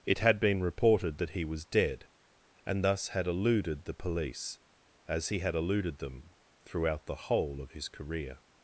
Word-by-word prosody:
It - - +3
had 110 -2 +6
been 100 -3 +4
reported 90 -3 +4
that 85 -1 -2
he 85 -3 -3
was 80 0 -6
dead, - - +2 0.6
and 95 0 -1
thus 95 0 +2
had 90 -2 -1
eluded 90 -4 +1
the 80 - -6
police 80 -5 -4 0.5
as 80 0 -1
he 100 -3 -1
had 85 -2 -1
eluded 85 -2 0
them 65 -2 -10 0.3
throughout 80 -3 -2
the - - -5
whole 70 -1 0
of 65 - -13
his - - -6
career. 75 -3 -7
85 Hz, 175 wpm, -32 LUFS, 80-95 Hz, 0.6 s, had